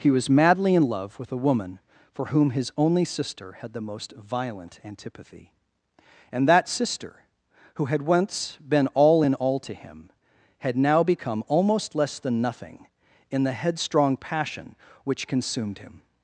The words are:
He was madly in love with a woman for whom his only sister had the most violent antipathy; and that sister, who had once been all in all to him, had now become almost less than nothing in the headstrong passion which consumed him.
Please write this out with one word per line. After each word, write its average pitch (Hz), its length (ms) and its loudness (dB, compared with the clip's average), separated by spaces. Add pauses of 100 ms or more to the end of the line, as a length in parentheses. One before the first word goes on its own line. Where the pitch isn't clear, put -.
He 151 80 4
was 131 220 2
madly 180 420 4
in 165 140 4
love 101 320 -6
with 123 120 -12
a 127 120 -6
woman 104 340 0 (340)
for - 160 -8
whom 147 220 2
his 123 260 -4
only 170 300 2
sister - 560 -10
had 113 120 -14
the 117 80 -10
most 107 320 -12
violent 107 720 -10
antipathy; 98 680 -18 (800)
and 131 180 2
that 175 180 6
sister, - 580 -8 (500)
who 151 100 -2
had 147 160 -2
once 175 560 0 (100)
been 139 280 2
all 156 260 6
in 143 140 2
all 131 260 -2
to - 140 -12
him, 82 340 -18 (520)
had 127 180 -2
now 151 260 4
become 127 440 -2
almost 196 460 0
less 151 240 -2
than 120 220 -2
nothing 95 480 -6 (420)
in 135 140 0
the 131 80 0
headstrong 143 640 0
passion - 580 -8 (300)
which - 240 -4
consumed 120 520 -4
him. 90 220 -20 (220)